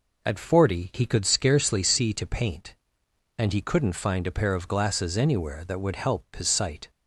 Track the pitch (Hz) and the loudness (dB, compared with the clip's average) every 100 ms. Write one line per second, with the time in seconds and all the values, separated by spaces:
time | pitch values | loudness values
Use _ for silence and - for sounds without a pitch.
0 | _ _ - 107 - 165 143 87 92 - | _ _ -4 -4 4 6 6 2 -4 -4
1 | 120 113 98 - 127 143 - 104 92 - | 0 2 2 2 4 4 2 0 0 2
2 | 117 101 - - 117 78 - - _ _ | 0 -2 -4 -2 -2 -4 -14 -20 _ _
3 | _ _ _ - 113 101 - 170 113 87 | _ _ _ -2 0 0 0 0 0 0
4 | 107 92 87 - 104 95 92 101 104 - | -2 -2 -2 -2 0 0 -2 0 0 -2
5 | 87 92 147 113 78 73 87 92 98 92 | -2 0 0 0 -2 -8 -8 -6 -4 -4
6 | 135 98 _ - 90 - 95 78 - _ | -2 -4 _ -8 -4 -2 -4 -6 -18 _